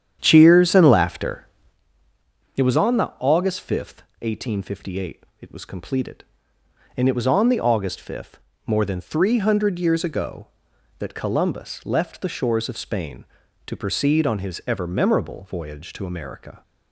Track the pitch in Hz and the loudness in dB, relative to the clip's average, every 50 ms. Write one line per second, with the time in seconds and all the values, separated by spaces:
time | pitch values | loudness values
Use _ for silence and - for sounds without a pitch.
0 | _ _ _ _ - - - 156 160 165 170 180 180 170 - 190 175 147 113 90 | _ _ _ _ 0 6 8 10 10 10 10 8 6 6 6 8 8 8 8 6
1 | 87 90 - - - 65 52 - - _ _ _ _ _ _ _ _ _ _ _ | 4 0 -2 -6 -6 -6 -6 -8 -16 _ _ _ _ _ _ _ _ _ _ _
2 | _ _ _ _ _ _ _ _ _ _ _ - 131 127 120 147 185 233 254 233 | _ _ _ _ _ _ _ _ _ _ _ 0 0 2 2 2 2 2 2 0
3 | 156 - - - - 135 156 175 180 190 180 - - - 110 76 65 - - - | 0 -2 -4 -2 2 2 2 2 2 -2 -4 -4 -6 -4 -4 -4 -4 -8 -16 -20
4 | - _ _ _ - 117 110 107 - 127 107 98 95 - 101 - - 98 90 95 | -20 _ _ _ -4 -4 -4 -4 -4 -4 -4 -4 -4 -6 -8 -8 -6 -6 -6 -6
5 | 95 82 - _ - _ _ _ - - - 90 - - - 92 - - 135 131 | -6 -6 -10 _ -20 _ _ _ -20 -16 -14 -16 -12 -10 -12 -12 -8 -4 -4 -4
6 | - - - _ - _ _ _ _ _ _ _ _ _ _ _ _ _ _ - | -4 -6 -10 _ -20 _ _ _ _ _ _ _ _ _ _ _ _ _ _ 0
7 | 127 131 117 120 113 131 143 190 226 240 254 - - 120 117 107 98 92 - - | 0 0 0 2 0 2 2 2 2 2 0 2 2 0 0 0 -2 -4 -6 -8
8 | - - 76 58 - - - _ _ _ _ _ _ - 107 107 104 95 92 90 | -10 -10 -10 -10 -10 -14 -20 _ _ _ _ _ _ -2 0 0 0 0 -2 -6
9 | - _ - 156 180 214 240 233 185 214 208 208 208 208 180 175 180 165 165 160 | -6 _ 0 0 2 2 2 0 2 0 0 2 0 -2 -2 0 0 0 0 0
10 | - 165 - 104 85 58 - - 104 _ _ _ _ _ _ _ _ _ _ _ | -2 -4 -4 -4 -4 -4 -8 -14 -18 _ _ _ _ _ _ _ _ _ _ _
11 | 104 98 - - - 104 107 139 180 190 135 - - - - - - 110 113 147 | -10 -8 -8 -6 -4 -2 -2 0 -2 -2 -4 -6 -10 -14 -16 -14 -6 -2 -2 -2
12 | 175 - - - - 180 - - 139 120 113 113 110 - 123 - - - 117 98 | -2 -4 -8 -8 -8 -8 -6 -4 -2 0 0 -2 -2 -6 -10 -10 -8 -6 -4 -4
13 | 85 73 64 - 104 _ _ _ _ _ _ _ _ - - - - 98 - - | -4 -6 -10 -14 -18 _ _ _ _ _ _ _ _ -12 -10 -6 -4 -6 -4 -2
14 | - 143 151 156 156 139 110 101 98 95 87 - _ - 117 92 90 87 90 107 | 0 0 0 2 0 0 -2 -2 -4 -6 -8 -8 _ -6 -4 -4 -4 -4 -2 -2
15 | 170 220 233 131 82 76 62 - 98 _ - 87 80 76 76 73 78 - - - | 0 0 0 -2 -2 -6 -12 -14 -12 _ -8 -8 -8 -8 -12 -12 -14 -16 -10 -10
16 | 101 90 90 85 73 65 - - - - - - _ _ _ _ _ _ | -8 -8 -6 -8 -8 -10 -12 -14 -16 -18 -20 -20 _ _ _ _ _ _